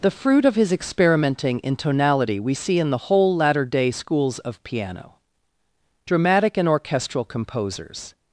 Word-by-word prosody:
The 195 - +3
fruit 270 +7 +2
of 270 -5 +4
his 220 -4 +2
experimenting 150 -8 +1
in 135 +2 -3
tonality 140 -7 0
we 130 +6 -2
see 175 +5 -1
in 160 -3 0
the 130 - 0
whole 190 +7 +2
latter 150 -3 +2
day 125 0 0
schools 130 +2 -3
of 120 -3 -11
piano, 100 -7 -9 0.9
dramatic 190 +5 +2
and 175 -3 +1
orchestral 140 -4 -2
composers. 110 -4 -8
145 Hz, 150 wpm, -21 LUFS, 125-180 Hz, 0.9 s, of